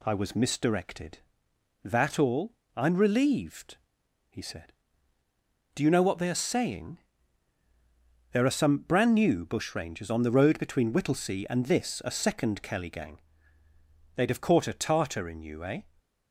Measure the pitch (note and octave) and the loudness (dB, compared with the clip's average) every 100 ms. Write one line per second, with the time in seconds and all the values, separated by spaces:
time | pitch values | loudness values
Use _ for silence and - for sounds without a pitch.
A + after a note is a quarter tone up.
0 | - G2+ G2+ G#2 B2 - B2 G#2 - - | -2 -2 -2 0 -2 0 0 -2 -6 -14
1 | D#2+ - _ _ _ _ _ _ G#2 A#2 | -16 -18 _ _ _ _ _ _ -2 0
2 | C#3+ - C3+ B2+ G#3 _ _ - C#3+ F3+ | 0 2 2 0 -6 _ _ -2 0 4
3 | G#3 A3 C#4+ G#3+ D#2+ - - - _ _ | 2 4 2 0 -4 -14 -20 -20 _ _
4 | _ _ _ - - - - _ _ _ | _ _ _ -14 -14 -14 -20 _ _ _
5 | _ _ _ _ _ _ _ - D3+ F3 | _ _ _ _ _ _ _ 2 4 6
6 | F#3 E3+ F3+ E3+ - A#3+ A3+ F2 D#2+ E3+ | 4 2 -4 -4 -2 -2 -2 -6 -10 -16
7 | _ _ _ _ _ _ _ _ _ _ | _ _ _ _ _ _ _ _ _ _
8 | _ _ _ B2 B2+ - D3+ C#3+ - F3 | _ _ _ 0 0 2 2 2 2 2
9 | A#3 A3 G#3+ F2+ E2+ A2+ - G#2 E2+ D#2+ | 4 4 4 2 -2 -6 -4 -8 -8 -10
10 | G#2 A#2 A#2+ B2+ D3 D#3 - - A2+ C#3 | -4 0 4 6 6 4 -2 0 2 0
11 | F3 C3+ - F#2+ - B2+ B2 D#3 - - | -2 -4 -4 -6 -2 -2 2 0 0 -10
12 | B2 - G#3+ - A#2 G2+ - G2 F2 E2+ | -8 -2 -2 -2 -4 -4 -6 -8 -8 -10
13 | D#2 D2+ _ _ _ _ _ - _ _ | -12 -16 _ _ _ _ _ -20 _ _
14 | - - A#2+ B2 - E3+ B2+ - - D#3+ | -14 -4 -2 -2 4 4 4 -6 0 0
15 | C#3 - E2+ D#2+ D#2 D2+ F2 D3 - _ | 0 -4 -8 -10 -12 -10 -8 -8 -12 _
16 | _ _ _ | _ _ _